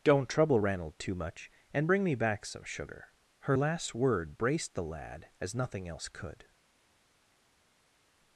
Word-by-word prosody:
Don't 140 -4 +7
trouble 155 -4 +6
Ranald 95 -7 -1
too - - -4
much, - - -8 0.2
and 145 +4 +2
bring 190 +2 +6
me 175 -5 +3
back 110 -4 +1
some - - -8
sugar." - - -9 0.3
Her 135 -1 +3
last 150 +3 +1
word 115 - +1
braced 145 +9 0
the 95 - -3
lad 75 -7 -10
as 90 +4 -5
nothing 120 -7 -4
else 80 - -7
could. - - -13
115 Hz, 150 wpm, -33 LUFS, 90-145 Hz, 0.3 s, Don't